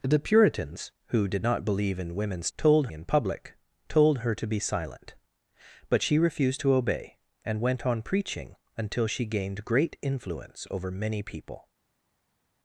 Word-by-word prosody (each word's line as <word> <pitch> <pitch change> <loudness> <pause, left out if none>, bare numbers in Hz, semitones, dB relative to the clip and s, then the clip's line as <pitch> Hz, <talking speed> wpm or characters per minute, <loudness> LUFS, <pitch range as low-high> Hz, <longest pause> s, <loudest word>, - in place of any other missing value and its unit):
The 150 +3 +4
Puritans, 215 - +3 0.2
who 105 -4 +1
did 100 +3 -2
not 120 +1 +1
believe 100 -3 0
in 85 -2 -6
women's 95 -4 -2
told 150 -3 +5
in 80 +1 -12
public, - - -1 0.3
told 150 -3 +5
her 115 -1 -1
to 110 - -5
be 105 -1 -1
silent; 95 -6 -5 0.8
but - - +4
she 150 - +3
refused 145 -5 +2
to 135 -2 +4
obey, 130 -2 -1 0.3
and 110 0 -2
went 125 0 0
on 120 -3 +1
preaching 195 - -3 0.2
until 115 +1 -1
she 115 +2 -2
gained 105 -1 -4
great 130 +8 +1
influence 125 - -6
over 95 -1 -4
many 105 +2 -3
people. - - -12
115 Hz, 155 wpm, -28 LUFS, 100-135 Hz, 0.8 s, told